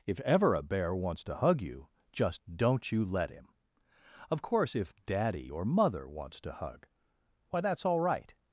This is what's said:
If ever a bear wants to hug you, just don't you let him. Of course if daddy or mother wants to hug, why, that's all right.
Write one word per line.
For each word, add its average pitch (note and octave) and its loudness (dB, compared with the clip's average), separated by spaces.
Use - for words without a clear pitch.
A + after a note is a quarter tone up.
If F#2+ -2
ever D3+ 4
a D2+ 0
bear F2+ 0
wants F2+ -2
to F2+ -4
hug D3+ 4
you, C2+ -8
just F#2+ -2
don't A#2+ 2
you A2 2
let F#2 0
him. - -18
Of D#3+ -2
course G#3 0
if G#2 -2
daddy F#2+ 0
or D#2+ -4
mother A#2+ 2
wants D2 -12
to - -8
hug, - -10
why, F3 -2
that's F#3 -2
all F3 2
right. E3 -2